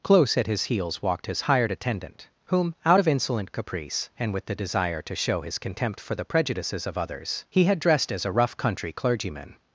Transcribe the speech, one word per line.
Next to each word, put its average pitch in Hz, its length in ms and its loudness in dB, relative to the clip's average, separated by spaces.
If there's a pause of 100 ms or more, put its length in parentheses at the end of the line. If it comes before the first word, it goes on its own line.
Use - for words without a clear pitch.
Close 180 340 6
at 120 100 2
his 107 180 -2
heels 90 360 -2
walked 90 260 -2
his 92 140 -4
hired 123 300 2
attendant, - 580 -6 (160)
whom, 180 380 0
out 180 180 6
of 185 80 4
insolent 127 460 0
caprice - 680 -6
and 110 140 -2
with 95 140 -4
the 107 80 -4
desire 90 480 -2
to 92 140 -8
show 90 260 0
his 82 160 -8
contempt 113 420 -4
for - 140 -6
the 92 100 -4
prejudices 98 640 -2
of 87 100 -4
others, - 540 -6
he 185 140 6
had 180 160 2
dressed 156 300 2
as 95 140 -4
a 98 80 0
rough 117 260 2
country 95 360 0
clergyman. 85 640 -2 (180)